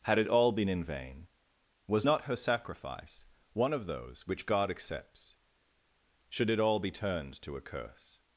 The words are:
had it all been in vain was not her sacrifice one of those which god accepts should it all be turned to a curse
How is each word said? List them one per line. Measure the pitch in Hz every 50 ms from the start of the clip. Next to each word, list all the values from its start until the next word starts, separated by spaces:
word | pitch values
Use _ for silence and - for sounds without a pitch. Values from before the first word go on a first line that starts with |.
| -
had | - 107
it | 110 107
all | 107 117 120 120 120
been | 107 110 104 98
in | 92 90 82
vain | 82 76 67 65 65 65 73 85 - _ _ _ _ _ _ _ _ _ _ _
was | - 104 107 107
not | 139 156 -
her | - - 123
sacrifice | - - - 120 113 - - 85 - - 67 64 - - - - - - - - _ _ _ _
one | 104 120 139 156
of | 135 104
those | 85 76 62 60 62 65 - -
which | - 92 - -
god | - 107 101 101 95
accepts | 90 - - - 80 76 - _ _ - - - - _ _ _ _ _ _ _ _ _ _ _ _ _ _ _ _ _ _ _
should | - - 123 110
it | 113 104
all | 110 110 107 104
be | 101 95
turned | 90 - 107 101 92 82 71 69 69 -
to | - 76 71
a | 67
curse | - - - 69 57 55 - - - - - _ _ _ _